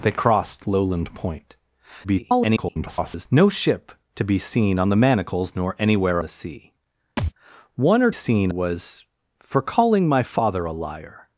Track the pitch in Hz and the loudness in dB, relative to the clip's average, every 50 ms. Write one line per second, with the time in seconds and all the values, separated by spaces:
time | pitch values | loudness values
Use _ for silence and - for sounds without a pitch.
0 | - 107 - - - 120 110 104 90 - - _ - 107 98 95 98 95 90 85 | 0 0 -2 2 2 4 4 2 0 -4 -12 _ -4 -2 0 0 0 0 -2 -4
1 | 82 - - - - 92 80 71 _ _ - _ _ _ _ _ _ - - - | -4 -8 -8 -8 -8 -8 -8 -8 _ _ -20 _ _ _ _ _ _ -20 -20 -14
2 | - 95 98 92 - - - 254 240 - 113 110 - 90 - 80 - - - - | -4 -2 -2 -2 0 0 0 0 2 2 0 0 -2 -4 -6 -6 -8 -6 -6 -6
3 | 85 - - 87 - - 127 147 190 202 196 - - 160 113 87 _ - - _ | -6 -6 -8 -12 -4 2 4 4 4 4 2 0 0 0 0 -2 _ -20 -20 _
4 | _ _ _ - 107 98 98 95 - - - 123 107 101 95 92 92 101 101 104 | _ _ _ -6 -2 0 0 0 -2 -2 0 0 2 2 2 2 2 4 4 4
5 | 123 135 127 101 92 - - 90 92 90 _ 92 90 92 - - 107 107 107 101 | 4 4 4 0 0 -2 -4 -4 -4 -4 _ -4 -4 -4 -2 0 0 2 2 2
6 | 92 90 87 87 85 - - - - 87 73 60 _ _ _ _ _ _ _ _ | 2 2 0 0 -2 -4 -10 -10 -10 -12 -12 -14 _ _ _ _ _ _ _ _
7 | _ _ _ - - - _ _ _ - - - _ _ _ - 123 160 214 247 | _ _ _ -6 -6 -6 _ _ _ -20 -20 -20 _ _ _ 0 2 4 4 4
8 | 254 233 220 - - - 117 104 98 92 87 90 90 87 87 87 - - - - | 4 2 0 -2 -2 0 2 2 2 0 0 -2 -2 -2 -2 -4 -8 -12 -14 -16
9 | _ _ _ _ _ _ _ _ _ _ - 139 131 - - - 233 233 220 202 | _ _ _ _ _ _ _ _ _ _ -2 -2 -2 0 0 2 2 4 4 2
10 | 185 160 143 131 120 - - - 117 107 90 90 85 82 80 80 82 76 76 78 | 2 2 2 2 0 0 -2 0 0 0 0 -2 -6 -6 -6 -6 -8 -10 -10 -12
11 | 80 - - - - _ _ | -16 -18 -20 -20 -20 _ _